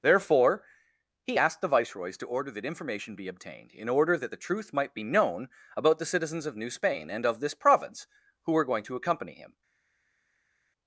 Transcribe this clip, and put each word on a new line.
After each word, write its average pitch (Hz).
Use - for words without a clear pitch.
Therefore, 156
he 254
asked 151
the 185
viceroys 107
to 120
order 135
that 104
information 127
be 95
obtained, 71
in 110
order 156
that 127
the -
truth -
might 143
be 107
known 120
about 156
the 165
citizens 160
of 127
New 110
Spain 85
and 113
of 113
this 143
province -
who 165
were 160
going 117
to -
accompany -
him. -